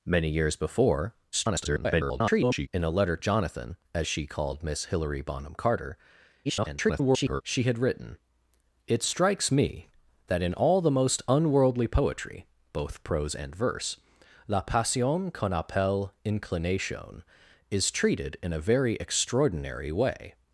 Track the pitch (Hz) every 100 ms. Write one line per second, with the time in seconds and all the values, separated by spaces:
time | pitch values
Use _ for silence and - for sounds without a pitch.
0 | - 87 80 78 78 - 78 - 120 71
1 | 101 _ _ - 226 185 - 147 113 85
2 | 71 64 - 220 - - 69 90 82 87
3 | 95 80 - 107 80 - 58 90 _ 85
4 | 78 - 71 - 73 73 80 76 - 90
5 | 78 69 67 69 71 - 117 104 67 -
6 | _ - _ _ 143 - 110 143 220 -
7 | 131 131 135 69 - - 123 117 123 -
8 | 57 60 _ _ _ _ _ _ - 113
9 | - - 185 202 - 135 90 78 - _
10 | _ _ _ 90 87 - 135 190 165 135
11 | 131 - - 139 160 139 131 123 113 139
12 | 127 - - - - _ _ 80 71 -
13 | - 80 73 - 69 80 117 - - -
14 | _ _ - - - 101 - 117 113 131
15 | 123 170 190 - 101 87 - 98 98 98
16 | 98 _ 107 104 - 87 85 95 - -
17 | - - - _ - _ _ 98 - -
18 | 220 160 67 - 90 80 85 127 127 -
19 | - - - 120 143 82 67 62 73 85
20 | 127 - 87 _ _